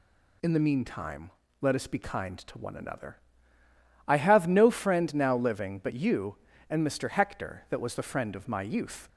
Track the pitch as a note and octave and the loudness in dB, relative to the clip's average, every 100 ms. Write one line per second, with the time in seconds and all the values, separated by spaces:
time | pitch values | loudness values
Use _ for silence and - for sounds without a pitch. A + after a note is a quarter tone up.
0 | _ _ _ _ E3+ D#3+ D3+ C#3 A#2 - | _ _ _ _ 0 4 4 2 -2 -8
1 | D#2 C#2+ E2+ _ _ _ C#3 C3 - B2+ | -10 -10 -14 _ _ _ 0 0 -2 -8
2 | - A#2 F#2 F#2 - A#2 G2+ - F2 - | -4 -6 -6 -10 -14 -12 -12 -10 -10 -10
3 | - - _ _ _ _ _ _ _ _ | -12 -16 _ _ _ _ _ _ _ _
4 | - C#3+ D#3+ G#3+ E3+ F#3 A#3 - G3+ F3 | 0 2 6 6 6 6 6 6 0 2
5 | E3+ D3 C3+ B2 B2 G#2 F#2+ G2 C3 A#2 | 2 2 2 2 2 -2 -6 -6 -6 -2
6 | G#3 D3 G2 - _ - _ D#3 D3+ - | 0 0 -2 -8 _ -20 _ -2 -2 -2
7 | B2+ - G3 - - - - C3+ A#2+ - | -4 0 0 -2 -10 -12 -6 -4 -4 -6
8 | - C#3+ A2 F#2+ - G2+ G2 A3+ - - | -4 -4 -4 -6 -6 -6 -2 -4 -4 -10
9 | - | -16